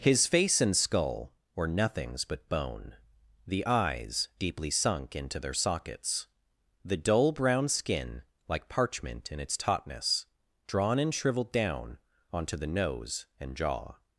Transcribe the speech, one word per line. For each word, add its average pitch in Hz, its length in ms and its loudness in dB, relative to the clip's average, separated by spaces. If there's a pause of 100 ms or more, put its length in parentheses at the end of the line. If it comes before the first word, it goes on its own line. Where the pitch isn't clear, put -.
His 135 240 6
face 180 360 4
and 101 140 4
skull 65 560 0 (220)
were 82 140 0
nothings 80 580 -2
but - 240 -8
bone, 62 460 -4 (500)
the 95 200 0
eyes 71 720 0
deeply 78 320 -2
sunk 73 440 0
into 69 240 -6
their 69 140 -6
sockets, - 760 -4 (560)
the 92 140 0
dull 113 360 6
brown 131 360 2
skin 64 540 -2 (260)
like 78 220 -4
parchment 64 600 -2
in 73 100 -6
its - 180 -4
tautness, - 680 -2 (420)
drawn 104 320 2
and 151 160 0
shriveled 123 380 0
down 71 460 -2 (340)
onto 85 240 -2
the 76 100 -4
nose 73 600 -2 (120)
and 67 200 -8
jaw. 71 380 -2 (220)